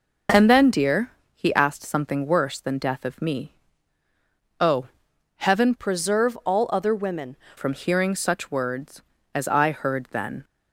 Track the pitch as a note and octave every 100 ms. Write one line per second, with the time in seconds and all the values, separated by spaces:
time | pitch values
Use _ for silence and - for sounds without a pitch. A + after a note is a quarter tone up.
0 | _ _ - G#3 G#3+ B3+ C#4 D3 C#3 D#3+
1 | B3 _ _ _ F3 - C#3+ - - D3+
2 | D3 C#3+ C#3 F3 C3+ - - C3+ C3+ C3
3 | B2+ - D#3+ C3 B2 _ _ _ _ _
4 | _ _ _ _ _ _ E3+ C3 C3 _
5 | _ _ _ _ F#3+ G3 B3 A#3+ G3+ F3+
6 | F3 G#3 B3 A3+ - G3 A#3+ F#3+ G#3 G#3+
7 | G3 E3+ C3 C#3 - - C3+ C3+ - F3+
8 | F#3+ G3 - F3 - C#3 B2 B2+ D3 -
9 | _ _ _ C#3+ - C#3+ D3+ D3 C#3 C3+
10 | B2 A2+ G2+ C3+ - _ _